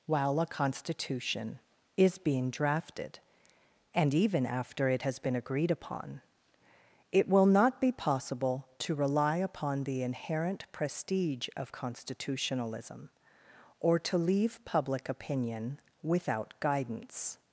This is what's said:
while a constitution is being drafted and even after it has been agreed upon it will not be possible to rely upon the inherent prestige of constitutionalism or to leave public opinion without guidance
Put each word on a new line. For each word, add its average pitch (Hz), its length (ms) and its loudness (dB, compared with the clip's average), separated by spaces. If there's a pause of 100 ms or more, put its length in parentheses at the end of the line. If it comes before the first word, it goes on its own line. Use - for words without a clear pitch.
while 143 340 2
a 165 60 2
constitution 131 1120 -4 (360)
is 185 220 4
being 131 320 0
drafted 147 680 -2 (760)
and 147 200 4
even 170 320 2
after 127 440 -2
it 127 140 0
has 135 160 -4
been 131 160 -2
agreed 135 360 -2
upon - 500 -6 (920)
it 190 160 4
will 190 180 8
not 202 360 6
be 262 100 4
possible 131 760 -2 (120)
to - 160 -2
rely 147 420 2
upon 147 460 -2
the 131 180 -2
inherent 160 720 -4
prestige 156 840 -4
of 139 160 -8
constitutionalism 123 1400 -6 (720)
or 170 180 4
to - 200 -2
leave 196 440 2
public 135 460 0
opinion 123 680 -4 (240)
without 151 580 -2
guidance 139 800 -2 (140)